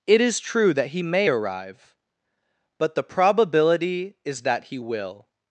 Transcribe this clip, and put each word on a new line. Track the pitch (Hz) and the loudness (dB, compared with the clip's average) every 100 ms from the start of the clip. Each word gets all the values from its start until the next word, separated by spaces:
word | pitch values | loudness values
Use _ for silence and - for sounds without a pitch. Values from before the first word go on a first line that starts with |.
| - | 4
It | 220 | 4
is | 240 208 | 4 -2
true | - 233 208 | -4 2 2
that | 135 127 | 2 -2
he | 175 | -6
may | 170 180 202 | -2 0 0
arrive; | 123 104 92 95 95 _ _ _ _ _ _ _ _ _ _ | 0 -4 -8 -12 -18 _ _ _ _ _ _ _ _ _ _
but | 156 | -4
the | 147 | -4
probability | 131 - 185 208 202 156 156 165 175 180 190 _ | -4 2 4 4 2 4 4 2 0 -4 -8 _
is | - 135 | -10 -4
that | 127 120 | -2 -4
he | - 131 | -6 -12
will. | 113 110 95 101 _ _ _ | -6 -6 -8 -12 _ _ _